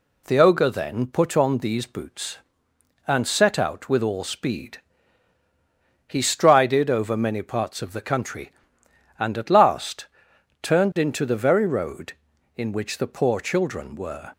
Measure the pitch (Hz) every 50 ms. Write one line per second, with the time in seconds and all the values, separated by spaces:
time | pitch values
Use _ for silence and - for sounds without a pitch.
0 | _ _ _ _ _ - 131 135 156 185 175 151 156 131 - 92 76 73 80 110
1 | 123 127 - - 170 160 - 156 139 135 139 120 - 107 110 117 120 - _ 101
2 | 67 - _ - - - - - _ _ _ _ _ _ _ _ _ _ _ _
3 | _ - 143 131 113 - - - 208 202 - - 107 78 101 101 - - 135 123
4 | 113 110 101 95 95 - - - - 139 107 76 - - - - _ _ _ _
5 | _ _ _ _ _ _ _ _ _ _ _ _ _ _ _ _ _ _ _ _
6 | _ _ - 139 120 - - - - 160 147 135 131 120 131 139 147 139 127 113
7 | 107 107 113 110 113 113 107 104 98 - - 120 107 - - - - 92 92 107
8 | - - 143 131 110 - - 80 67 - _ _ _ _ _ _ _ _ _ _
9 | _ _ _ - 110 113 104 113 117 - 180 208 196 120 78 65 - - - -
10 | - _ _ _ _ _ _ _ _ _ _ _ - - 160 175 196 202 170 170
11 | 151 135 131 - 151 120 123 107 117 135 170 208 220 180 139 101 85 76 69 -
12 | 82 - - _ _ _ _ _ _ _ _ - 117 110 101 107 107 - - -
13 | 131 120 - - 147 127 113 98 - - - 185 185 147 - 82 71 69 71 82
14 | 92 82 73 76 - - -